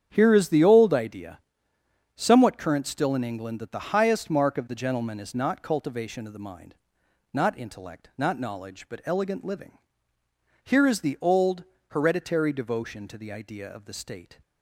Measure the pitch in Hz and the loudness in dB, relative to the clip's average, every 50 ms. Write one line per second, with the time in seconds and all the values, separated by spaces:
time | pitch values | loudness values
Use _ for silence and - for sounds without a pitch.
0 | _ _ - 208 214 226 220 208 180 - 165 151 156 190 220 226 226 202 156 127 | _ _ 4 4 6 8 8 6 4 4 4 6 8 8 8 8 8 6 2 -2
1 | 113 110 - 95 85 82 82 _ _ _ _ _ _ _ _ _ _ _ _ _ | -2 -6 -10 -14 -14 -14 -18 _ _ _ _ _ _ _ _ _ _ _ _ _
2 | _ _ _ - - - 233 254 254 202 - - - 165 147 143 131 - - - | _ _ _ -6 4 6 6 8 8 4 2 -2 -2 -2 -2 -2 -2 -8 -4 -2
3 | 151 135 135 127 120 117 117 113 113 113 113 107 113 - - 104 - - - 208 | -2 0 0 -2 -2 -4 -6 -8 -8 -8 -8 -10 -10 -10 -10 -12 -8 -2 0 2
4 | 220 226 226 214 - - 160 143 143 139 - - 123 120 123 113 131 131 127 120 | 2 2 0 -2 -2 -2 0 2 2 0 0 -4 -8 -8 -10 -6 -4 -4 -4 -4
5 | 117 113 107 101 101 101 - 123 131 156 185 - - - 160 143 - 151 120 120 | -4 -6 -8 -10 -12 -8 -6 -4 -4 -4 -4 -8 -4 -4 -4 -4 -4 -6 -8 -8
6 | 113 107 - 123 110 107 104 104 101 101 90 82 85 87 _ _ _ _ _ _ | -10 -8 -10 -12 -12 -12 -12 -14 -14 -14 -14 -16 -20 -20 _ _ _ _ _ _
7 | _ _ _ _ _ _ - 135 165 214 - - 123 107 - 104 92 90 82 _ | _ _ _ _ _ _ -4 -2 -2 -2 -2 -6 -14 -14 -14 -16 -16 -16 -16 _
8 | _ _ _ - 135 170 170 127 127 110 101 95 92 98 95 - - _ 117 - | _ _ _ -4 -4 -4 -4 -4 -8 -10 -10 -12 -14 -16 -16 -20 -16 _ -16 -12
9 | _ - 175 190 196 185 196 - - 87 101 - - - _ _ _ _ _ _ | _ -6 -4 -4 -4 -6 -8 -10 -8 -10 -12 -12 -14 -20 _ _ _ _ _ _
10 | _ _ _ _ _ _ _ _ _ _ _ _ _ - 247 277 285 269 233 - | _ _ _ _ _ _ _ _ _ _ _ _ _ 2 4 4 4 4 2 0
11 | - 147 135 _ - 175 185 190 185 185 185 175 - _ _ _ _ _ - 156 | -2 -4 -4 _ 2 2 4 4 4 2 0 -4 -12 _ _ _ _ _ -4 0
12 | 143 165 170 180 _ - 175 160 156 151 143 135 120 107 117 113 117 - - 107 | 0 2 0 0 _ -2 -2 0 0 0 -2 -4 -4 -4 -4 -4 -4 -8 -12 -14
13 | 104 101 - 104 110 107 101 107 107 - 107 101 98 95 95 110 104 - 101 - | -14 -14 -14 -14 -12 -12 -12 -14 -12 -14 -12 -12 -12 -12 -14 -16 -16 -16 -16 -14
14 | - - 117 90 87 _ - _ _ _ _ _ | -12 -12 -14 -14 -14 _ -20 _ _ _ _ _